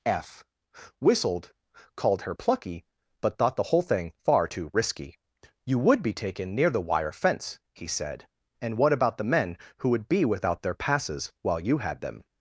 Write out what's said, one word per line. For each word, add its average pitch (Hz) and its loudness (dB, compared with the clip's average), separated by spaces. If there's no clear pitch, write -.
F. 92 -4
whistled, 120 2
called 98 0
her 92 -6
"plucky," 87 -2
but 107 0
thought 123 2
the - 0
whole 175 6
thing 92 -2
far 104 4
too 82 -8
risky. 71 -2
"You 127 2
would 220 4
be 113 0
taken 95 -6
near 143 2
the 107 -2
wire 80 0
fence," - -2
he - -12
said, - -6
"and 113 -4
what 147 4
about 123 2
the 110 -2
men 101 0
who 131 0
would 113 0
be 185 2
without 98 0
their 90 -2
passes 80 -4
while 87 0
you 117 0
had 76 -6
them?" 58 -10